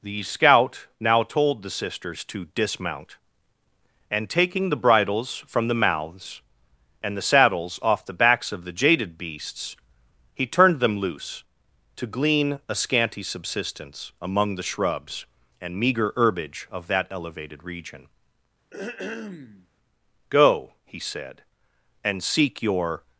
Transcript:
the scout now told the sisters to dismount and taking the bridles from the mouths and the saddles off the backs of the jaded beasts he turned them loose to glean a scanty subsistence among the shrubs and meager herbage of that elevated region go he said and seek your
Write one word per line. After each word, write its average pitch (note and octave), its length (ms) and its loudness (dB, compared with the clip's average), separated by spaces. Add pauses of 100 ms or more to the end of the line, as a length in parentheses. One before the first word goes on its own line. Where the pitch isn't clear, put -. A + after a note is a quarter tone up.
the G#2 200 -8
scout C3 640 6 (120)
now A2+ 220 4
told C#3+ 400 0
the F#2 80 -10
sisters - 540 -8
to F#2+ 220 -8 (100)
dismount F2 640 -4 (920)
and G#2+ 220 -4
taking F3+ 400 0
the C3 100 -2
bridles A2 640 2
from A#2 220 0
the A#2+ 80 0
mouths F2 680 -2 (640)
and G#2 120 -6
the G2+ 60 -6
saddles G2 640 4
off A2 240 2
the F2+ 120 -12
backs A#2+ 320 4
of F2+ 140 -8
the A2 60 -8
jaded A#2 440 0
beasts D#2+ 600 -12 (580)
he C3 140 -4
turned F3+ 320 4
them A2 180 2
loose F#2 460 -6 (540)
to B2 100 -6
glean C#3+ 500 0 (100)
a A2 60 -6
scanty A#2 480 0
subsistence - 880 -10 (120)
among G2 320 0
the F2+ 100 -8
shrubs D#2+ 600 -4 (340)
and F2 160 -8
meager A2+ 380 0
herbage F2+ 560 0
of F2+ 160 -8
that F#2+ 240 0
elevated D#2+ 500 -10
region E2+ 460 -14 (2250)
go B2 420 6 (120)
he - 120 -16
said C#2 460 -10 (600)
and G2 200 -2
seek - 400 0
your F2+ 400 -2 (160)